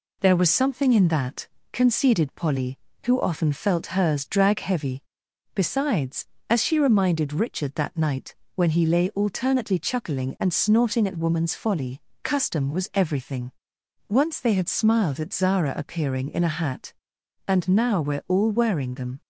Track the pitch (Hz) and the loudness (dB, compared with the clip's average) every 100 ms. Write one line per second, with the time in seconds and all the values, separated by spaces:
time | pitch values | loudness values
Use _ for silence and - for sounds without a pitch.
0 | _ _ 190 180 175 - 269 - 269 226 | _ _ 2 4 2 2 -2 0 2 4
1 | 175 156 127 - - - _ - 247 - | 4 2 -2 -6 -16 -20 _ 0 2 4
2 | 269 180 147 - 165 135 127 131 - _ | 2 2 0 -2 -2 0 -2 -8 -18 _
3 | - 254 170 160 156 143 202 170 - 185 | -2 0 0 0 0 0 0 -2 -2 0
4 | 170 147 - 196 196 208 - 170 135 131 | 2 0 -2 2 2 0 -2 -2 -2 -6
5 | _ _ _ _ _ - 170 269 294 190 | _ _ _ _ _ -4 -2 0 0 0
6 | 135 - - - - 233 - 302 277 208 | -2 -8 -14 -20 -2 -2 0 2 4 4
7 | 190 165 147 147 226 - 139 - 147 160 | 2 0 0 -2 -4 -4 -4 -2 -4 -2
8 | 156 135 - - - - 170 165 160 170 | -2 -2 -8 -20 -12 -2 0 2 2 2
9 | 180 - 208 - 262 262 - 180 - 247 | 0 -2 -4 -2 -2 -2 0 -4 -2 -6
10 | - 135 127 - 190 - - 220 240 240 | -4 -4 -4 -2 -2 0 2 2 2 0
11 | 196 165 165 165 165 - 226 175 127 131 | -2 0 -2 0 -2 -2 -4 -2 -4 -8
12 | - - - 285 - 160 135 156 185 196 | -16 -12 -4 -4 -2 -2 -2 -4 -2 -2
13 | 165 147 - 127 123 _ _ _ _ _ | 0 -2 -4 -6 -6 _ _ _ _ _
14 | _ 214 320 - 240 196 180 - 220 226 | _ 0 0 0 0 0 0 0 2 2
15 | 180 139 156 - 185 190 147 - - 170 | 0 -2 -6 0 0 2 0 -2 -6 -2
16 | 143 131 131 - 170 156 151 127 - _ | -2 -2 -2 0 0 0 -4 -4 -10 _
17 | _ _ _ _ - 190 175 196 240 196 | _ _ _ _ -2 0 2 2 2 0
18 | 143 143 - 185 220 208 233 170 127 127 | 0 -4 0 0 2 0 0 0 -4 -4
19 | 123 131 | -6 -8